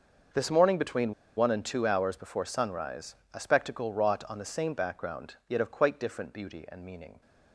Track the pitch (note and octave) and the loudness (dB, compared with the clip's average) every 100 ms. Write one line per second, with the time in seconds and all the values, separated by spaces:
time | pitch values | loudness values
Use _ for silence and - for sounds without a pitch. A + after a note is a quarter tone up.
0 | _ _ _ - B2+ D#3+ F#3 F#3 D3 B2+ | _ _ _ -4 2 6 6 6 0 0
1 | A#2 G#2 _ - A#2+ G#2+ - C3 A2+ F#2+ | -2 -4 _ 2 2 2 -2 -2 2 2
2 | F#2+ F#2 - G2+ F#2 - A2+ F2 D2 C2 | 2 -2 -6 -4 -2 -2 -2 -2 -6 -8
3 | - - _ - - C#3+ - B2+ A2+ G#2 | -12 -20 _ -14 4 4 4 -6 -4 2
4 | G#2 G2+ - G#2+ G2 - D#3+ D3 F2+ F2+ | 2 2 -4 -10 -8 -4 -4 -2 -4 -4
5 | F2 C#2+ D#2 - _ A#2+ A2 - D3 C#3+ | -8 -8 -12 -20 _ 0 0 2 2 2
6 | A#2 - E2+ - G2 E2+ - F#2 F2+ F2+ | -6 -6 -10 -10 -10 -10 -14 -14 -12 -14
7 | D#2 G1+ _ _ _ | -16 -20 _ _ _